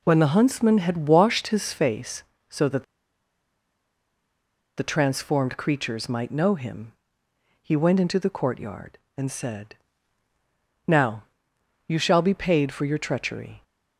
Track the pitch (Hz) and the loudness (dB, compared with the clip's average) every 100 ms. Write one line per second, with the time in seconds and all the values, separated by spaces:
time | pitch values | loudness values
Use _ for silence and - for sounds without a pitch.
0 | - 160 151 185 254 - 220 220 175 170 | 4 4 6 4 4 4 2 4 2 -2
1 | 147 160 214 - - 208 - - 139 110 | 4 6 6 2 -2 -4 -4 -2 -2 -2
2 | 123 - _ _ _ - 143 131 - _ | -10 -14 _ _ _ -2 0 0 -8 _
3 | _ _ _ _ _ _ _ _ _ _ | _ _ _ _ _ _ _ _ _ _
4 | _ _ _ _ _ _ _ - 135 156 | _ _ _ _ _ _ _ -8 -4 0
5 | 139 131 - 139 127 - - 143 - 113 | 0 -2 -2 -2 -2 -4 -4 -4 -4 -8
6 | - 120 120 143 185 185 123 - 113 _ | -6 -6 -4 -2 0 0 -6 -12 -16 _
7 | _ _ _ _ _ _ _ 156 165 185 | _ _ _ _ _ _ _ 0 2 2
8 | 175 190 190 - 135 120 113 92 - _ | 2 0 -2 -2 -4 -4 -10 -12 -16 _
9 | _ - 135 - 127 104 107 - _ _ | _ -8 -8 -6 -8 -8 -14 -20 _ _
10 | _ _ _ _ _ _ _ _ - 156 | _ _ _ _ _ _ _ _ 2 2
11 | 123 110 _ _ _ _ _ _ - 160 | 2 -4 _ _ _ _ _ _ -6 -4
12 | - 175 175 196 - 160 139 - 143 147 | 2 2 2 -2 0 0 0 -4 -4 -4
13 | - 131 - 113 113 107 _ _ _ | -4 -4 -4 -10 -14 -20 _ _ _